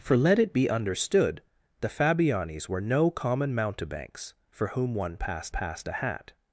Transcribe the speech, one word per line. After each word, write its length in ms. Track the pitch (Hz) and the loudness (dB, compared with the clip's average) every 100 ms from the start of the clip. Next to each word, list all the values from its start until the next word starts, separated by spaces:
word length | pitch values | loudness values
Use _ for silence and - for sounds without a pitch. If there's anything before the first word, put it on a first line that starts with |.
For 160 | - 127 | 4 4
let 220 | 151 202 | 6 4
it 120 | 220 | 4
be 160 | 127 135 | 2 2
understood 760 | 113 101 92 - 196 104 78 _ _ _ _ | 0 -2 -2 2 2 2 -2 _ _ _ _
the 80 | 110 | -6
Fabianis 760 | - 147 165 160 104 82 78 - | 2 2 4 2 2 -2 -8 -4
were 140 | 92 | -4
no 300 | 104 135 170 | 0 4 2
common 420 | 170 123 127 139 | 2 -2 0 0
mountebanks 800 | 120 107 98 80 73 67 - - _ _ | 0 -2 -4 -6 -6 -10 -14 -16 _ _
for 180 | - 104 | -4 -2
whom 260 | - 127 | 0 0
one 200 | 110 90 | -2 -4
passed 400 | 85 - 82 - | -4 -4 -4 -6
passed 400 | - 90 - - | -6 -6 -6 -8
a 40 | |
hat. 400 | - 127 80 - _ _ | -6 -6 -6 -12 _ _